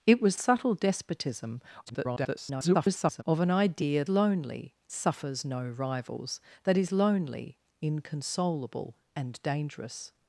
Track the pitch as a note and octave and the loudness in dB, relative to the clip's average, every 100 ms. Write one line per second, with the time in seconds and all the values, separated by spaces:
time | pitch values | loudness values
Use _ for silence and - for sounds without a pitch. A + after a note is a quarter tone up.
0 | - A#3+ G#3+ - - B3 B3+ F#3+ G3 F#3 | 8 8 6 2 2 2 2 2 0 0
1 | - E3 C#3+ A#2 A2+ A#2+ - - - A#2+ | -6 -6 -4 -6 -8 -10 -12 -20 -10 -6
2 | B2+ B2 C3 - - C3+ E3 F#3+ G3 F#3 | -4 -2 -2 -4 -6 -2 4 4 4 2
3 | D#3+ - - D#3+ F3+ F#3 G3+ D#3+ D3 D3 | -2 0 0 2 4 4 2 2 0 2
4 | D3 G3 G#3 F#3+ C3 A#2+ A#2+ _ _ - | 2 2 2 0 -4 -8 -12 _ _ -2
5 | F3 - C#3+ C3 C#3 B2+ B2 A#2 C3+ B2+ | -2 -2 -6 -6 -4 -4 -6 -4 -4 -4
6 | A#2+ A#2 B2+ - - - - F#3 F3+ F#3+ | -6 -10 -8 -12 -14 -4 0 2 2 2
7 | G#3 G3 D3+ A#2+ A#2+ - _ _ D#3 D3+ | 4 2 0 -6 -10 -16 _ _ -2 -2
8 | - D3+ - - F3+ D#3 B2 - - - | -4 -8 -4 -2 0 0 -4 -6 -8 -12
9 | _ - B2+ A#2 D3 C#3+ D3 - G#2+ - | _ -8 -8 -6 -4 -2 -4 -8 -12 -12
10 | - _ | -16 _